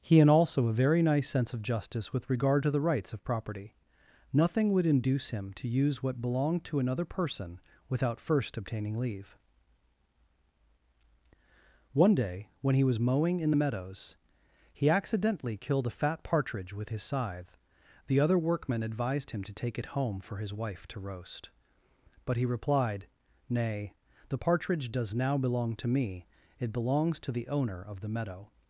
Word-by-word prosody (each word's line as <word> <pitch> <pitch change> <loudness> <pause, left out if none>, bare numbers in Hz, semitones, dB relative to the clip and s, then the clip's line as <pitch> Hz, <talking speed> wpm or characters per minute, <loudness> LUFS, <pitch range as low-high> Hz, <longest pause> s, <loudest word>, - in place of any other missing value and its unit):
He 165 - +7
had 155 -1 +11
also 150 -5 +6
a 115 - +1
very 140 +8 +5
nice 145 -4 +3
sense 130 -3 0
of 120 - -5
justice 110 -2 -4
with 130 +1 -4
regard 135 +2 +3
to 150 - +3
the 145 0 +1
rights 150 - 0
of 110 - -9
property. 105 -4 -5 0.6
Nothing 175 +9 +4
would 185 -2 +3
induce 135 -3 +2
him 100 -4 -6
to 120 - -7
use 135 +3 +1
what 130 -2 -3
belonged 135 +8 0
to 145 - -1
another 130 +6 0
person 110 - -5 0.3
without 125 -1 -1
first 145 -9 0
obtaining 105 0 -5
leave. 105 -5 -5 2.6
One 180 +9 +7
day, 100 - -3
when 135 -1 +3
he 135 0 +5
was 125 -4 +2
mowing 155 +9 +2
in 155 -1 +2
the 155 - +4
meadows, 95 -11 -2 0.6
he 145 - +2
accidentally 195 - +1
killed 135 +4 -1
a 120 - -4
fat 150 +2 -1
partridge 125 - -1
with 105 +2 -8
his 110 -2 -5
scythe. 100 -9 -4 0.5
The 135 0 +4
other 175 +6 +5
workmen 160 -8 -1
advised 120 +5 -3
him 105 - -5
to 105 - -11
take 115 +2 -5
it 120 - -7
home 120 -9 -1
for 105 +3 -10
his 105 0 -6
wife 105 -5 -7
to 110 - -10
roast. 95 -2 -10 0.7
But 125 - -1
he 125 +1 +1
replied, 120 -4 0 0.4
"Nay, 110 -4 -2 0.3
the 135 - -3
partridge 170 -4 0
does 115 -5 -2
now 130 +4 +1
belong 120 -3 0
to 120 - -5
me, 110 -9 -1 0.3
it 120 -3 -3
belongs 145 +7 +1
to 135 - -5
the 120 0 -5
owner 120 -11 -2
of 100 -1 -12
the 105 - -6
meadow." 105 -3 -6
125 Hz, 170 wpm, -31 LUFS, 110-145 Hz, 2.6 s, had